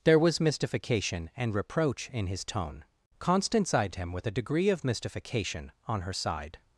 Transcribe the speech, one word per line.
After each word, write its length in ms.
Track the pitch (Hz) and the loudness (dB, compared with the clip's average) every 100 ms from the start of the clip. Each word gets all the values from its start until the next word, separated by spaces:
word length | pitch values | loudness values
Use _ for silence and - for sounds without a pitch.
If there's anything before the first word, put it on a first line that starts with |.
There 140 | - 160 | 8 8
was 220 | 165 - | 6 4
mystification 880 | 160 - 139 113 - 110 - 90 80 - | 0 2 -2 -2 0 0 2 -4 -6 -4
and 160 | 120 | -2
reproach 560 | 104 - - 160 - - | -2 -2 0 0 0 -6
in 140 | 123 | -4
his 180 | 92 95 | -4 -4
tone. 420 | - 104 80 69 - _ _ _ | -4 -4 -4 -8 -18 _ _ _
Constance 540 | - 190 - 226 190 | 0 0 2 0 2
eyed 220 | 135 101 - | 2 0 -4
him 180 | 87 | -6
with 120 | 90 117 | -4 -2
a 60 | |
degree 380 | 104 107 151 196 | -4 -2 0 2
of 160 | 180 135 | 2 0
mystification 880 | 113 104 104 - 120 90 85 71 _ - | -2 -4 -8 -4 -4 -4 -6 -12 _ -6
on 140 | 107 | -4
her 120 | 87 | -4
side. 460 | 92 104 78 76 - _ | -4 -4 -4 -8 -16 _